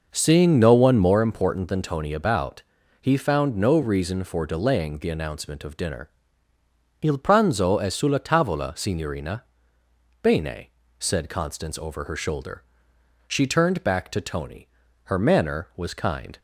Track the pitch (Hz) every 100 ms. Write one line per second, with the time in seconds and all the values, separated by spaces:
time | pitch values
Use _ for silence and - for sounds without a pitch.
0 | _ - - 165 175 143 113 123 131 120
1 | 90 104 113 - 92 92 90 95 - 80
2 | 76 78 101 107 67 - _ _ _ _
3 | 131 135 - 143 143 101 107 160 120 95
4 | 87 92 92 85 80 82 120 120 78 76
5 | 85 78 78 73 - 71 76 - 87 64
6 | - _ _ _ _ _ _ _ _ _
7 | 156 139 - 208 208 101 90 101 98 -
8 | 147 143 - 165 131 76 69 - 107 85
9 | 76 71 73 110 _ _ _ _ _ _
10 | _ _ 226 208 73 58 - _ _ _
11 | - 92 76 95 76 - 80 - 80 76
12 | 73 78 - 73 - - _ _ _ _
13 | _ _ _ - 135 165 175 185 101 92
14 | - 104 - 90 67 53 _ _ _ _
15 | - 95 120 180 80 76 - - 87 -
16 | 104 69 53 -